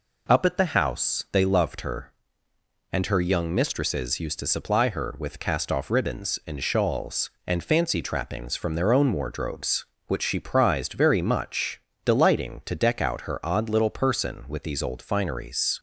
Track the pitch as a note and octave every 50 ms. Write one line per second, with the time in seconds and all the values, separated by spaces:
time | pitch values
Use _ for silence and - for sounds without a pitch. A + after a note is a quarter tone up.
0 | _ _ _ _ _ - B2 - - F3+ - - F#3 D#3 - G2+ D#2 C2+ A#1 -
1 | - - - - - _ - G2 F#2+ F#2+ F#2+ F2+ E2 D2+ - - - C#2 A#1+ A1
2 | - - _ _ _ _ _ _ _ _ _ _ _ _ _ _ _ _ - F#2
3 | F#2 - G2+ F#2 F2+ F2+ F#2 F2 E2+ E2 E2+ G#2+ D3+ - - - D2+ - - C#2+
4 | B1+ B1 - - D#2+ D#2+ - - - - - E2 - - G#2 A2 B2+ A#2+ F#2+ D#2+
5 | C2 A1 G#1+ B1 D2 C#2+ - - - - D#2+ D2 - - D#2 C#2 - - A2 B2+
6 | G#2 - B1 A#1 - - - - _ - D2+ C#2 - - - A2+ G#2 F2 C#2 A1+
7 | G#1 - - - - - _ _ _ - F2+ F2+ - - D#3 E3 E3+ - - E2+
8 | D2 - - C#2 A1+ - - A1+ A#1+ A#1+ - - - E2+ D#2+ D#2+ F2 G#2 A#2+ C#3
9 | D3 C3+ F#2+ D2 C2+ A#1+ - - B1+ A1 - - - - - - - _ _ _
10 | _ - F#2+ F#2 - - - F2+ - - - C3 B2+ G2+ D#2 C2+ C2 - - A#2
11 | D3 D#3+ A#2+ F2+ E2 G#2 B2 C#2 A1 - - - - - - - _ _ _ _
12 | _ A#2 A2+ B2 D#3 F#3+ D#3 D#2 C#2 A#1 A1+ A#1+ - - F2+ D#2+ A2+ A#2 B2 -
13 | D#2 C2 A1+ - - - D2 - - D#2+ F2 G#2 A2+ A2 G#2 A2 A2 A2 - -
14 | C3+ C3+ B2 - - B1 G#1+ G#1 A1 B1 D2 D2+ - D#2+ C#2+ C#2 D2 C2 B1+ C2
15 | - - G#2 G2+ G2 E2 C2 A#1 A1 A#1 - - - - - -